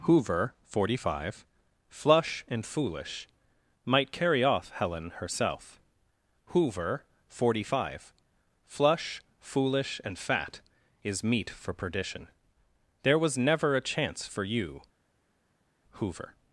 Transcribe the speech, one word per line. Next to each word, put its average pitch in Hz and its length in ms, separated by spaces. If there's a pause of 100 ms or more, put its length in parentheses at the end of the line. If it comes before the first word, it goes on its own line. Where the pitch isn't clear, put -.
Hoover, 117 580
forty 107 340
five, 78 480 (420)
flush - 600
and 117 180
foolish, 85 640 (580)
might 131 260
carry 156 320
off 120 300
Helen 85 440
herself; - 640 (680)
Hoover, 113 580 (240)
forty 117 340
five, 92 500 (540)
flush, - 560 (180)
foolish 135 640
and 95 140
fat - 440 (420)
is 101 180
meat 110 280
for - 240
perdition. 95 540 (760)
There 143 160
was 156 200
never 143 380
a 131 60
chance - 440
for 101 200
you, 92 360 (1120)
Hoover. - 420 (160)